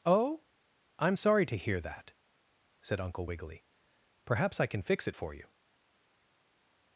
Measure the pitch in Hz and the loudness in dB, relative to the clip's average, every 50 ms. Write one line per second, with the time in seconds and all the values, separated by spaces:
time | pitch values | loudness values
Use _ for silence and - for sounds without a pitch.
0 | _ 170 180 208 233 277 320 320 _ _ _ _ _ _ _ _ _ _ _ - | _ 6 6 6 4 2 -2 -6 _ _ _ _ _ _ _ _ _ _ _ 0
1 | 151 185 196 - - 208 214 208 175 - 120 95 - 110 98 90 80 80 - - | 2 2 2 4 4 4 6 4 4 2 0 -2 0 0 -2 0 -2 -6 -10 -10
2 | - - _ _ _ _ _ _ _ _ _ _ _ _ _ _ - - 107 95 | -16 -20 _ _ _ _ _ _ _ _ _ _ _ _ _ _ -4 -4 -2 -2
3 | 92 92 - - 87 87 87 80 80 78 80 - _ _ _ _ _ _ _ _ | -2 -6 -6 -6 -6 -6 -6 -8 -8 -12 -12 -16 _ _ _ _ _ _ _ _
4 | _ _ _ _ _ - 120 104 175 196 - - 143 - - 104 90 - 98 - | _ _ _ _ _ -2 0 0 0 0 0 0 0 0 0 -6 -2 -2 -2 0
5 | - - 90 - 87 78 73 71 - - _ _ _ _ _ _ _ _ _ _ | 0 -4 -4 -6 -8 -8 -8 -12 -16 -20 _ _ _ _ _ _ _ _ _ _
6 | _ _ _ _ _ _ _ _ _ _ _ _ _ _ _ _ _ _ _ | _ _ _ _ _ _ _ _ _ _ _ _ _ _ _ _ _ _ _